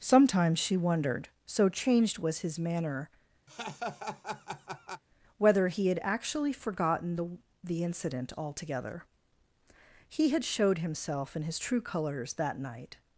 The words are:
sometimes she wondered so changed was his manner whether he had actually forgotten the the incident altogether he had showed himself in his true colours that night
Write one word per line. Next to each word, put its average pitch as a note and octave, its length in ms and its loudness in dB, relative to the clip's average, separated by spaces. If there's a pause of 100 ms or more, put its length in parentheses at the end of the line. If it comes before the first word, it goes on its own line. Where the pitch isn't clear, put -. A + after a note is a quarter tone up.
sometimes F#3+ 540 6
she - 200 0
wondered D#3+ 520 0 (160)
so G3+ 240 2
changed A#3 480 2
was D#3+ 220 -2
his D#3+ 180 -6
manner E3 540 -4 (2250)
whether G3 320 6
he F#3+ 180 0
had F3+ 160 2
actually C#4 480 -2
forgotten E3+ 640 -2
the E3+ 100 -2 (380)
the E3+ 180 -2
incident D3 560 -4
altogether D3 680 -8 (1000)
he D#4 220 2
had C#4+ 140 2
showed G3 340 2
himself D#3 580 -4
in D#3 60 -4
his D#3+ 160 -6
true A#3+ 240 -2
colours C#3+ 520 -4
that D3 260 -2
night B2+ 380 -10 (200)